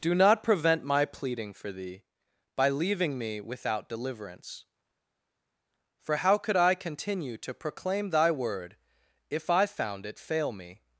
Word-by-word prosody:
Do 170 +1 +2
not 205 +4 +7
prevent 165 -8 +3
my 140 +1 +3
pleading 120 -8 -6
for 100 +1 -9
thee 95 +1 -11 0.5
by 135 +1 +4
leaving 165 -1 0
me 110 -2 -4
without 110 -1 -4
deliverance; 115 -5 -8 1.3
for 150 -1 -1
how 190 +6 +5
could 210 -3 -1
I 180 +1 +6
continue 170 - -5
to 130 - -8
proclaim 185 +8 -4
thy 160 0 +5
word 105 - -4 0.5
if 160 +3 -4
I 190 +4 +5
found 105 - -5
it 105 - -10
fail 160 -5 -2
me 90 -2 -14
145 Hz, 145 wpm, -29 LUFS, 110-180 Hz, 1.3 s, not